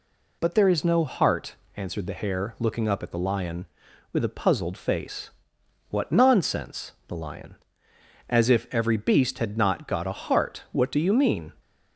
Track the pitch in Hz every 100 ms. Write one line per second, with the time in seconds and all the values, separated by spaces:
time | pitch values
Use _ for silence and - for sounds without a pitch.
0 | _ _ _ _ 170 214 196 175 170 170
1 | 147 - 139 85 - - _ - 95 -
2 | 90 90 104 92 104 - 117 117 110 101
3 | - 87 92 98 87 85 87 _ - -
4 | _ 156 113 - 196 127 87 95 - 90
5 | - - - _ _ _ _ _ _ 104
6 | - 180 262 226 - 80 64 - - _
7 | - 85 78 73 - - _ _ _ _
8 | _ _ - 120 117 117 - 120 113 113
9 | - 196 127 - 110 104 101 92 - 85
10 | 92 - - 262 - - - - 127 147
11 | 170 233 269 95 78 - _ _ _